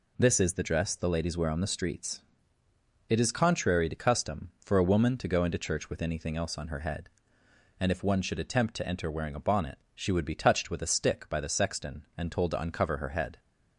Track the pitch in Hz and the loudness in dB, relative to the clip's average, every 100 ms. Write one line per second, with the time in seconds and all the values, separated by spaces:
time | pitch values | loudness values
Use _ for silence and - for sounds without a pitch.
0 | _ - 123 - 90 - 87 80 101 - | _ 4 4 6 2 0 0 0 0 -2
1 | 90 82 85 82 80 80 98 - 87 - | 0 0 0 0 0 0 -2 -2 -4 -4
2 | - - _ _ _ _ _ _ _ _ | -8 -12 _ _ _ _ _ _ _ _
3 | _ 113 117 - 170 170 - 87 82 80 | _ 2 2 2 2 2 2 2 2 0
4 | - 120 - 80 87 _ - 98 90 104 | 2 2 -2 -10 -12 _ 0 4 6 6
5 | 123 127 85 87 87 82 - 78 - 82 | 4 0 0 0 2 -2 -2 -4 -4 -4
6 | 82 80 82 80 82 - 76 73 78 76 | -4 -4 -4 -4 -4 -6 -8 -6 -4 -6
7 | - _ _ _ _ _ _ _ 92 90 | -10 _ _ _ _ _ _ _ 0 2
8 | 95 95 90 87 82 127 113 - - 90 | 2 0 0 -4 -2 0 0 -2 -4 -4
9 | 82 76 78 71 95 104 73 - _ - | -4 -4 -4 -2 0 0 0 -10 _ -8
10 | - 90 78 76 123 - - 80 80 - | 0 0 0 2 2 2 -2 -6 -2 0
11 | - - - 78 73 - 98 - 73 71 | 0 -2 -4 -4 -4 -2 -2 -2 -10 -10
12 | - - 85 - 87 - 82 - 87 73 | -14 -6 -4 -2 0 0 -4 -2 -2 -2
13 | 71 78 69 - _ _ _ | -4 -4 -6 -8 _ _ _